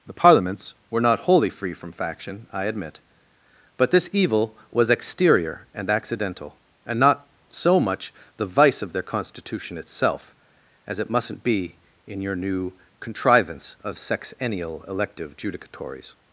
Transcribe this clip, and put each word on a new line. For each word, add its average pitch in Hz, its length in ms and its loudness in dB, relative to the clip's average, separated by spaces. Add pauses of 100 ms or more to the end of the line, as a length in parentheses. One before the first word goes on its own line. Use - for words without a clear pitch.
The - 60 -16
parliaments 107 600 4 (180)
were 113 100 0
not 117 200 2
wholly 151 280 4
free 90 240 -8
from 82 200 -14
faction, 95 600 -8
I 98 120 -4
admit; 104 360 -6 (760)
but 123 140 2
this - 220 4
evil 113 440 2 (140)
was 117 180 2
exterior 117 840 2
and 101 160 -6
accidental, 101 680 -4 (280)
and 117 140 -4
not 139 280 2 (220)
so 180 300 2
much 98 340 -2 (240)
the 110 80 -2
vice 131 380 4
of 90 100 -8
their 92 100 -4
constitution - 760 -8
itself - 580 -4 (520)
as 98 120 -6
it 107 100 -4
mustn't 113 340 -4
be 98 340 -2 (300)
in 98 140 -8
your 98 140 -4
new 92 380 -4 (260)
contrivance 110 840 0
of 101 140 -8
sexennial 92 920 -6
elective 92 480 -6
judicatories. 76 760 -12 (180)